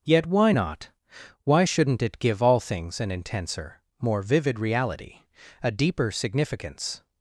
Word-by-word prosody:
Yet 165 +1 +5
why 205 +5 +5
not? 75 - 0 0.5
Why 155 +6 +5
shouldn't 155 -9 +2
it 115 - -3
give 115 -3 0
all 125 0 +7
things 95 -2 -7
an 105 -4 -3
intenser, 90 -1 -7 0.2
more 110 -4 -1
vivid 140 +2 +1
reality, 115 +3 -3 0.4
a 120 - +1
deeper 135 - 0
significance? 135 +9 -4
120 Hz, 140 wpm, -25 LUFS, 105-150 Hz, 0.5 s, all